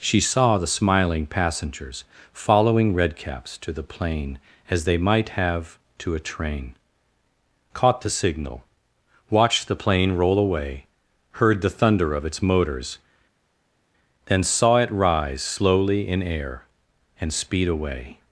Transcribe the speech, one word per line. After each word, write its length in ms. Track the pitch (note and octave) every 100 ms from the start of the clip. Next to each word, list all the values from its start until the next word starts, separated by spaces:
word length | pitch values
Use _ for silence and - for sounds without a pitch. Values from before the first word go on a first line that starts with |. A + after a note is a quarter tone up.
She 160 | - G#2+
saw 380 | - C3 B2+ G2+
the 160 | E2+
smiling 540 | - G2+ F#2+ F2+ D#2+ D2+
passengers 760 | - E2+ D#2 D#2 - C2 - - - -
following 640 | - - G#2+ A2+ A2+ A2
redcaps 600 | F2+ F2 - - C2 - -
to 120 | -
the 120 | D#2
plane 560 | C#2+ - E2+ D#2 C#2 C#2 _ _ -
as 180 | F2+
they 120 | E2 E2+
might 400 | F#2 A2 G#2+ -
have 400 | F2 E2+ E2 - _ -
to 160 | -
a 40 | D#2
train, 540 | - - D#2 D2 B1+ - _ _ _ _ _ _ _ _ _
caught 280 | - B2+ -
the 80 | G#2
signal, 560 | - G2 D#2 C#2 B1 _ _ _ _ _ _ _
watched 380 | G#2+ A#2 - -
the 80 |
plane 380 | F#2+ - F#2 F#2+
roll 260 | F2+ F2+ G2
away, 480 | G2+ E2 C#2+ C#2 _ _ _ _ _
heard 280 | - A2+ G#2
the 140 | F#2+
thunder 400 | - A2+ G2+ D#2+
of 100 | D2
its 160 | D#2 -
motors, 560 | F#2+ F#2 D#2 C2 C2 - _ _ _ _ _ _ _ _ _ _ _ _ -
then 180 | F#2+
saw 320 | F2+ - A#2 A#2+
it 160 | A#2+
rise 500 | G2+ F#2+ D#2+ D2 C2+
slowly 640 | - - G2 F#2+ G2 G2+ F#2+
in 160 | F#2
air 440 | F2+ D#2+ C#2 C2 _ _ _ _ _ _
and 100 | D#2+
speed 380 | - - F#2+ F2
away. 500 | D#2+ D2+ C2 B1 - _